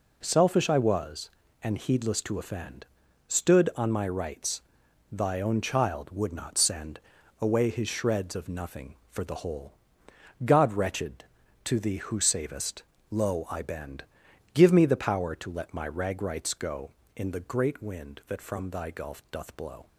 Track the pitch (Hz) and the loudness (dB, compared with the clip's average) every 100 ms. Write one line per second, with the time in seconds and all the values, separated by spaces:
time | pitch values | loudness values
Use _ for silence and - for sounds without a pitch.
0 | _ _ - 156 180 180 - 143 113 92 | _ _ 0 4 6 4 4 4 4 2
1 | 73 76 - _ _ _ 113 101 - 127 | -2 -12 -14 _ _ _ -4 -2 0 0
2 | 113 104 - 98 - 92 78 - - _ | 2 -2 -4 -8 -6 -10 -10 -16 -20 _
3 | _ _ _ - - 180 170 - 113 107 | _ _ _ 0 6 6 6 0 0 0
4 | 98 92 80 69 - - _ _ _ _ | 0 -2 -6 -6 -8 -8 _ _ _ _
5 | _ 98 98 92 104 113 - 131 113 76 | _ -4 -2 0 2 0 2 2 2 0
6 | 73 92 101 82 - - - 87 78 78 | -8 -2 -2 -4 -6 0 0 0 -10 -12
7 | _ _ _ _ 110 113 120 120 107 - | _ _ _ _ 2 4 4 2 -4 0
8 | 120 107 90 95 87 90 87 - 67 - | 2 0 -2 -8 -6 -6 -8 -10 -14 -18
9 | _ - 90 80 87 73 69 _ _ _ | _ -8 -6 -6 -6 -6 -10 _ _ _
10 | - - - _ 120 151 139 101 95 - | -20 -20 -20 _ 6 6 6 2 -2 -2
11 | 80 - - _ _ _ - 117 104 95 | -8 -8 -20 _ _ _ -2 0 0 -4
12 | - 107 - 85 76 69 - - _ _ | -4 0 0 0 -6 -6 -8 -8 _ _
13 | _ 107 104 87 80 80 80 80 71 67 | _ 0 0 0 -4 -8 -6 -8 -8 -14
14 | - _ - - _ 143 175 180 156 131 | -16 _ -20 -20 _ 6 8 8 6 4
15 | - 98 87 80 - 85 80 87 76 80 | 2 0 -2 -6 -8 -8 -8 -6 -6 -4
16 | 92 95 98 80 - - 85 69 67 _ | -4 -2 -4 -4 -6 -6 -6 -6 -10 _
17 | _ - 95 87 87 123 131 - 107 90 | _ -6 -4 -6 -4 0 0 -2 -10 -10
18 | 71 71 _ 98 - 98 95 90 82 82 | -12 -18 _ -10 -6 -6 -6 -6 -8 -8
19 | 73 71 _ 80 - - 80 60 - | -10 -12 _ -12 -12 -12 -12 -12 -20